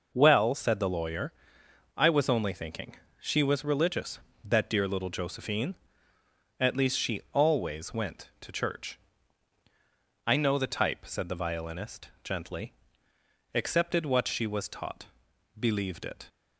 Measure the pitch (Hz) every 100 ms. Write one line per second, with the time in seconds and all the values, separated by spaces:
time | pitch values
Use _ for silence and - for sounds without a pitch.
0 | _ 127 147 127 113 139 - 104 98 87
1 | 82 82 135 _ _ - - _ _ -
2 | 156 151 139 120 104 90 80 - - -
3 | _ _ - 151 139 143 147 143 175 -
4 | - - - _ 101 113 - 104 98 95
5 | 92 90 87 - - 107 143 190 _ _
6 | _ _ _ _ _ _ 127 127 131 -
7 | - 107 _ 139 156 147 85 76 - 113
8 | 98 - - _ - - 110 - - -
9 | _ _ _ _ _ _ _ _ _ _
10 | _ _ - 135 147 139 131 - 90 67
11 | - - 87 87 85 82 82 85 107 -
12 | - _ - 92 85 85 113 _ _ _
13 | _ _ _ _ _ 120 - 170 170 175
14 | 156 127 - - 110 104 - - - -
15 | - _ _ _ _ 104 117 104 98 87
16 | - - - _ _